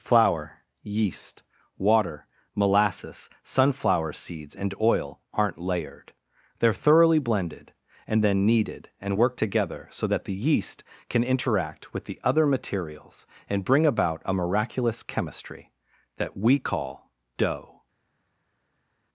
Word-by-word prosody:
Flour, 85 -11 +2 0.2
yeast, 105 -2 -4 0.3
water, 95 -7 +2 0.3
molasses, 100 -1 +1
sunflower 130 - +1
seeds, 75 -4 -9
and 100 0 -3
oil 90 -10 +1
aren't 105 -5 0
layered, 90 -2 -4 0.5
they're 115 -4 +2
thoroughly 160 +1 +6
blended 105 - -3 0.4
and 110 0 +2
then 100 -1 +3
kneaded 110 0 +1
and 100 +1 -2
worked 125 +2 +3
together 110 -3 -1
so - - -2
that - - -1
the 95 - -5
yeast 115 - -1 0.2
can 120 - +2
interact 120 - -1
with - - -5
the - - -8
other 155 0 +4
materials 95 - -3 0.2
and 100 -2 -1
bring 140 +5 +5
about 85 - +1
a 95 - -1
miraculous 105 +6 -1
chemistry - - -7 0.4
that - - -4
we 125 +8 +4
call - - -5 0.2
dough. - - -3
105 Hz, 120 wpm, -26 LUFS, 90-120 Hz, 0.5 s, thoroughly